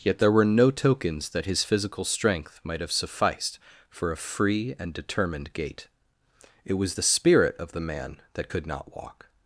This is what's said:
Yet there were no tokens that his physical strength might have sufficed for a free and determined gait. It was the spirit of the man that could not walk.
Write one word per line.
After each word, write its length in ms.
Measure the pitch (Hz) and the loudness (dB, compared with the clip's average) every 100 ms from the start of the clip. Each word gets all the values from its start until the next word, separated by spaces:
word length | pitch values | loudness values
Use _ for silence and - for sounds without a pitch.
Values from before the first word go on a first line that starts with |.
Yet 140 | 101 92 | 0 4
there 140 | 107 | 6
were 140 | 110 | 6
no 260 | 107 110 131 | 6 6 6
tokens 580 | 135 135 131 87 78 - | 4 2 2 -2 -6 -6
that 160 | 87 | -6
his 180 | 90 90 | -2 -4
physical 420 | - 107 98 - | 0 0 0 -6
strength 540 | 95 - 113 87 76 - | -4 0 0 0 -6 -14
might 180 | 82 82 | -10 -8
have 100 | 85 | -4
sufficed 680 | - 90 - 101 - - - _ - _ | -4 -6 0 0 0 -8 -8 _ -20 _
for 220 | - 85 | -6 -6
a 60 | 80 | -4
free 580 | - - 101 107 120 135 | -8 0 0 2 -4 -8
and 140 | 87 | -10
determined 600 | 80 - - 92 76 71 | -10 -6 -2 -2 -4 -8
gait. 340 | - 73 - - _ _ _ _ _ - _ | -8 -8 -10 -20 _ _ _ _ _ -20 _
It 80 | - | -4
was 220 | 95 95 | -2 -2
the 80 | - | 0
spirit 540 | - - 165 156 82 - | 0 2 4 6 4 0
of 140 | 85 | -10
the 80 | 85 | -6
man 400 | 82 73 - - _ | -6 -6 -8 -14 _
that 160 | - 78 | -10 -6
could 200 | 87 76 | -6 -6
not 280 | 71 - | -10 -10
walk. 320 | - - - - _ | -14 -16 -18 -20 _